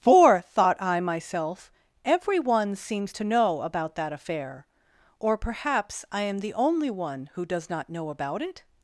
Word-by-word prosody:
"For," 315 - +10
thought 180 +1 +3
I 180 -2 +1
myself, 170 0 -4 0.3
"every 370 +2 +3
one 225 -8 +2
seems 200 0 -5
to 215 - -6
know 215 -9 +3
about 160 -1 -4
that 155 -2 -4
affair. 140 -3 -8 0.5
Or 220 0 +2
perhaps 235 0 -3
I 200 +1 -3
am 200 -1 -2
the 210 0 -6
only 295 +4 +2
one 145 - -7
who 180 - -5
does 175 -2 -5
not 160 -3 -5
know 165 -2 -7
about 145 - -5
it?" 365 +3 -8
185 Hz, 170 wpm, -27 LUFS, 160-225 Hz, 0.5 s, For